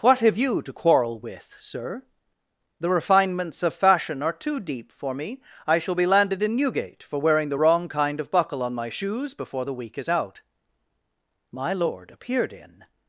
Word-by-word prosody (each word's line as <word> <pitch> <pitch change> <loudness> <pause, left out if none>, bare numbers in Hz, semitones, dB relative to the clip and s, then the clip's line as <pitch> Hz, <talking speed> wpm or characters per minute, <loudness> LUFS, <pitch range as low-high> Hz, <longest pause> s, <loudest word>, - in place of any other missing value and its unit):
"What 260 +3 +7
have 225 -2 +5
you 250 0 0
to - - -9
quarrel 120 -9 +3
with, 115 +1 -13
sir? - - -6 0.8
The 170 - -2
refinements 180 -1 +3
of 170 -2 +1
fashion 170 -7 +4
are 160 +2 0
too 300 -2 -4
deep 140 - -8
for 135 -2 -6
me. 180 - -7 0.3
I 160 +1 +5
shall 170 +2 -1
be 180 0 +2
landed 195 0 +4
in 215 +2 +1
Newgate 270 0 -2
for 145 - -5
wearing 155 -1 +3
the 140 0 -2
wrong 170 +3 +4
kind 145 0 -1
of - - -12
buckle 150 -8 +1
on 125 0 -3
my 115 -1 -4
shoes 230 - -2
before 130 - -6
the 140 - -4
week 120 -3 -10
is - - -4
out." - - -1 1.1
My 135 +9 -3
lord 175 -3 -3
appeared 250 0 -3
in - - -20
170 Hz, 190 wpm, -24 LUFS, 145-200 Hz, 1.1 s, What